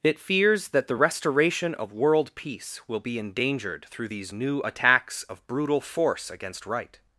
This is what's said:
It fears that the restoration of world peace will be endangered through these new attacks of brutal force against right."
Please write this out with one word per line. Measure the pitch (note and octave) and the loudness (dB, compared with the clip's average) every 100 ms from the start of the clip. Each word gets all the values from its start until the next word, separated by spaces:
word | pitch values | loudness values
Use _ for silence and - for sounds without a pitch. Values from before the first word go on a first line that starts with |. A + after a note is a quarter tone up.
It | D#3 D3 | 2 0
fears | - F#3+ G#3 G#3+ - | 0 4 4 2 2
that | C#3+ - | 0 0
the | |
restoration | A#2+ D#3 - D#3+ C3+ E3 - F3 | 2 2 2 2 4 4 2 -4
of | D#3 G#2 | -4 -8
world | G#2 D3 D#3 C3+ | 0 4 4 2
peace | - D#3 A2 - - - | -8 -10 -10 -12 -14 -8
will | A2 | -6
be | A#2+ A#2+ | -4 -6
endangered | G#2+ F#2+ B2+ C#3 G2+ D2+ - | -6 -2 -2 -2 -6 -10 -12
through | - | -10
these | A2+ G#2+ F#2 | -8 -8 -10
new | G2+ C3 C#3+ | -6 -4 -4
attacks | G#2+ - B2+ B2+ - - | -6 4 6 6 2 -12
of | - F#2+ - | -12 -14 -6
brutal | B2+ D3 D3 | -4 0 0
force | - - D#3+ - - | -2 0 0 0 -8
against | F#2 F#2+ F2+ | -10 -10 -10
right." | G2+ A#2 - - _ | -6 -6 -6 -18 _